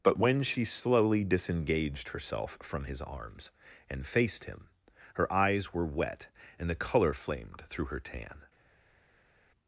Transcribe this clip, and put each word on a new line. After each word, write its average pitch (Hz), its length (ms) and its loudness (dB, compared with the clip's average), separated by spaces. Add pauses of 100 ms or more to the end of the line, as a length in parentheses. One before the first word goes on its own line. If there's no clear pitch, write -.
But - 140 6
when 127 240 4
she 131 240 0
slowly 110 580 4
disengaged 80 840 0
herself - 520 -6
from 69 240 -8
his 67 180 -8
arms 57 500 -10 (380)
and 65 180 -8
faced - 380 0
him - 240 -12 (460)
her - 180 0
eyes 98 400 2
were 85 140 0
wet 73 420 -4 (320)
and 87 100 -2
the 80 60 -2
color 92 360 4
flamed 58 520 -8
through - 220 -4
her 67 120 -8
tan. - 460 -12 (1200)